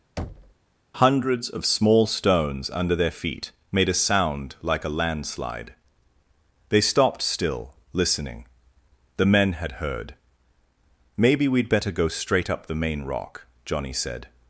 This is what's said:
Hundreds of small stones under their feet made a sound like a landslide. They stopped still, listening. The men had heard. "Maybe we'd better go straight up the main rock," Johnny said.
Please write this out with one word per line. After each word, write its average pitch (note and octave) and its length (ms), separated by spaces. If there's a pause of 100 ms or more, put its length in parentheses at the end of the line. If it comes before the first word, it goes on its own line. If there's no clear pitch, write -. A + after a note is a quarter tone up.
(1000)
Hundreds B2+ 500
of - 160
small A2 400
stones D2+ 640
under F2 260
their E2 160
feet - 400 (180)
made F#2+ 200
a F2+ 40
sound D2+ 680
like D#2+ 240
a D#2 40
landslide. C#2+ 840 (960)
They G#2+ 100
stopped - 420
still, C2 520 (180)
listening. C#2 540 (720)
The G2 80
men G2 280
had E2 200
heard. B1+ 400 (1040)
"Maybe C#3 320
we'd B2+ 180
better G#2 240
go E2 160
straight - 420
up - 180
the D#2 80
main D#2 280
rock," B1+ 420 (200)
Johnny C#2+ 260
said. A#1+ 360 (220)